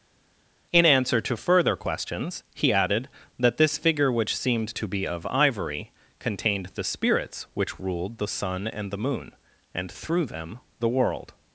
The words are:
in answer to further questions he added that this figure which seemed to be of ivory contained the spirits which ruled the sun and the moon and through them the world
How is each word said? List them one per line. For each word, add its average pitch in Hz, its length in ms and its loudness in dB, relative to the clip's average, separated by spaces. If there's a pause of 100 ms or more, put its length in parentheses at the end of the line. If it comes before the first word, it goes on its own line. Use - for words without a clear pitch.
(720)
in 170 140 6
answer 131 340 6
to 113 160 0
further 151 400 4
questions 90 680 -6 (100)
he 127 200 2
added 98 360 2 (300)
that 123 180 4
this 156 220 4
figure 151 340 2
which 113 240 0
seemed 113 400 -2
to 107 140 -4
be 95 180 -2
of 85 200 -4
ivory 110 680 0 (260)
contained 101 560 -2
the 98 100 -4
spirits - 720 -2
which - 240 -2
ruled 92 400 -4
the 104 100 -4
sun 95 380 -4
and 104 240 -6
the 98 80 -6
moon 107 320 -4 (420)
and 92 200 -6
through 165 340 -2
them 82 320 -10 (220)
the 117 80 2
world 117 460 0 (200)